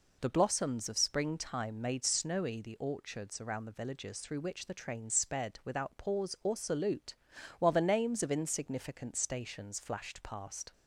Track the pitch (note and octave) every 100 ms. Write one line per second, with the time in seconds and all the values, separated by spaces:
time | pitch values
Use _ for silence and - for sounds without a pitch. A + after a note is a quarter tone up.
0 | _ _ B2+ D#3+ G3+ - D#3 A#2+ A2 A2
1 | - C#3+ D3+ D#3+ - B2+ A2 A2 B2 C3
2 | - - D#3 F#3 D#3+ A2+ A2+ A2 C#3 C#3+
3 | - - G2+ - A2+ A2 A2 A2 A#2+ C#3+
4 | G2 G2 - D3 D3+ - - F#3 - A#2
5 | A2 - - C#3 A2+ - - C3 C3+ -
6 | - G3+ F#3+ - F#3+ A3+ - D3+ G3+ D3+
7 | - - _ - - - E3+ E3 E3+ G#3+
8 | A#3 A#3 D3 C#3+ D#3+ - C#3+ C3+ - -
9 | A#2+ - - B2+ A#2 - G2+ G2+ - G#2
10 | - - - G#2+ G2 - - _